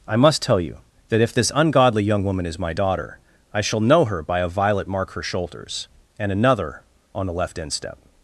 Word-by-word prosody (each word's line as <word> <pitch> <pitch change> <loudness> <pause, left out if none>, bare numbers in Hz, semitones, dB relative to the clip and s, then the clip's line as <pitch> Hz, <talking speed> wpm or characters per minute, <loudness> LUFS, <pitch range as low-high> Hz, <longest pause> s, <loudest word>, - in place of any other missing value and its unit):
I 110 - -2
must 145 +4 +6
tell - - +2
you, 85 -4 -7 0.3
that 110 0 +3
if 115 -1 +2
this 120 -3 +3
ungodly 130 -7 +5
young 105 -1 +1
woman 95 -2 -2
is 85 -1 -7
my 85 -1 -4
daughter, 95 +1 -3 0.3
I 105 - 0
shall 110 +1 -1
know 160 +10 +6
her 100 -7 -5
by 90 +4 -2
a 90 - 0
violet 100 +2 0
mark 95 0 -4
her - - -9
shoulders, 90 -1 -6 0.3
and 100 -1 -3
another 125 +7 +1 0.3
on 95 - -5
the 90 - -6
left 90 - -5
instep. - - -6
100 Hz, 210 wpm, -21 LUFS, 90-115 Hz, 0.3 s, must